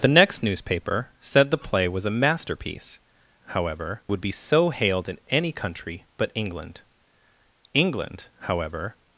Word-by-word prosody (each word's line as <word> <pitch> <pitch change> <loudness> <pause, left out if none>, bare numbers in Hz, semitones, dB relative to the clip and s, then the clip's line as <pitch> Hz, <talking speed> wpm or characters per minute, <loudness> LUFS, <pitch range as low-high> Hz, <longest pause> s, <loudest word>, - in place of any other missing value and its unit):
The 135 - +7
next 180 +8 +8
newspaper 100 -5 -2
said 140 0 +5
the 160 - +2
play 95 -8 +1
was 95 +3 -3
a - - -1
masterpiece, 145 +9 -1 0.5
however 85 +4 -4
would 100 -3 -3
be 100 - -2
so 160 - +3
hailed 95 - 0
in - - -8
any 160 +4 +2
country 85 - -8
but - - -2
England. 95 -7 -6 0.9
England, - - +1
however 85 -3 -4
100 Hz, 135 wpm, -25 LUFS, 90-140 Hz, 0.9 s, next